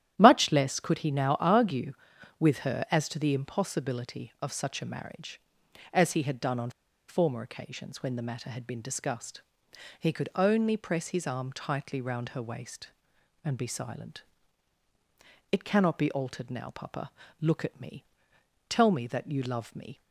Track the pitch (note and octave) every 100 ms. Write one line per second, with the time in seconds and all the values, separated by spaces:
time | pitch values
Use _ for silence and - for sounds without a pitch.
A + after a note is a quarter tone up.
0 | _ - A3+ D4 - D3 C3+ - - E3
1 | D#3 C#3 C3+ D3+ E3+ A3 A3 C3 B2 -
2 | _ _ - _ D#3+ C3+ C3+ B2 - D#3+
3 | - D#3 D3 C#3 C3+ - F#3 - C3 A#2+
4 | A#2+ - A#2+ _ C3+ - C#3 - - -
5 | - - - - _ _ _ - - F3
6 | E3+ E3 C#3 B2 C3+ B2 A#2+ - _ _
7 | - - E3 A#2 A#2 - - B2 - -
8 | C3+ A#2+ A#2+ A#2+ - B2+ A#2+ A#2+ B2 -
9 | D3 A2+ - - _ _ _ - - -
10 | E3 - C#3+ - G3 A3+ A3 A3 - E3+
11 | - F3 D3+ C3 C3 - - C#3 - C#3
12 | B2+ A#2+ A#2+ C3 A2+ A#2 A#2 - - _
13 | _ _ _ _ D#3 B2+ B2 - A#2+ A2
14 | A2+ - _ _ _ _ _ _ _ _
15 | _ _ - - _ F#3+ - G#3 F3+ -
16 | D3 C#3 C3 - B2 B2 - - - -
17 | - _ - _ D#3 D#3 - - - -
18 | _ _ _ _ _ _ _ - A3+ D#3+
19 | A#2 B2+ - C#3 B2+ A#2+ A2 - - C#3
20 | _